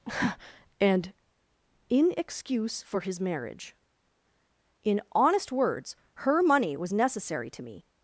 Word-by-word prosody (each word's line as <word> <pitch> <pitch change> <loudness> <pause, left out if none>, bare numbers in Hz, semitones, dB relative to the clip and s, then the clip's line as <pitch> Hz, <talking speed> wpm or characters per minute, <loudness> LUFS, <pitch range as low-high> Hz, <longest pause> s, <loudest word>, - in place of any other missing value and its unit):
and 190 -2 +3 0.8
in 305 +9 +5
excuse 250 -8 -4
for 195 - -4
his 185 -1 -6
marriage, 185 -2 -6 1.1
"'In 210 -1 +1
honest 325 +5 +4
words 255 0 -1 0.2
her 285 +5 +2
money 280 - +4
was 180 +4 -5
necessary 245 +6 -1
to - - -14
me. - - -16
230 Hz, 110 wpm, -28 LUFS, 190-280 Hz, 1.1 s, in